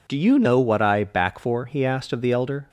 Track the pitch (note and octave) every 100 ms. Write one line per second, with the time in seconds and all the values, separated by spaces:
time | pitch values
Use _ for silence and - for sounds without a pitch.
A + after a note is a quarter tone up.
0 | - C#3+ F#3+ C#4 C3+ B2+ B2 G#2+ G#2+ G#2
1 | G2 F#2+ F2+ - B2 A#2+ B2+ C#3+ C3 C3
2 | - B2+ B2 B2 C3 C#3 C#3